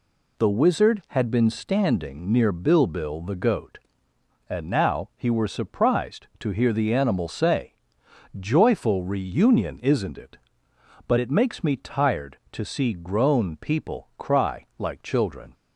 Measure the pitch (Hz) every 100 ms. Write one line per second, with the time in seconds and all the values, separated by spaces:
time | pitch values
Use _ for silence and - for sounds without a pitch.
0 | _ _ _ _ 107 101 165 160 214 220
1 | _ 135 120 117 113 - - 202 190 107
2 | 73 69 87 120 110 87 104 170 110 82
3 | 76 78 87 95 120 92 - - _ _
4 | _ _ _ _ _ 92 80 123 160 76
5 | 95 _ 120 113 107 - 104 - 240 208
6 | 65 - - _ 110 92 123 107 107 120
7 | 135 92 85 - 165 123 - _ _ _
8 | _ - - 98 95 135 233 220 117 98
9 | 90 98 92 104 233 208 82 69 127 143
10 | 95 69 - - _ _ _ _ _ -
11 | - 120 120 156 175 - 156 135 - -
12 | 143 85 71 - _ - 104 - 127 90
13 | 85 104 135 139 95 78 - 151 - 67
14 | - - - 139 92 60 _ - 95 69
15 | - 127 101 65 57 - _